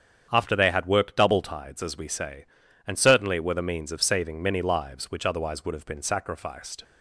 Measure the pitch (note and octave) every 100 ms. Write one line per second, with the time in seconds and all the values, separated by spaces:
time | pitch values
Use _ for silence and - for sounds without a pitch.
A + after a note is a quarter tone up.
0 | _ _ _ A#2 - G2+ F#2+ F2+ F2 G2+
1 | G2 - G#2 G2+ - D#2 C#2 C#2+ E2+ D2+
2 | D#2 - D2 C#2 - _ _ _ - G2
3 | C3 B2+ G2+ F2 E2+ F2 F2 E2 D2+ D#2+
4 | - G2 E2 D#2+ F#2 F#2+ F2+ E2+ C#2+ C2+
5 | - F2 F#2+ E2 D#2+ D#2 F#2 D#2 - D2+
6 | - G2+ - E2 D#2+ C2 - - - _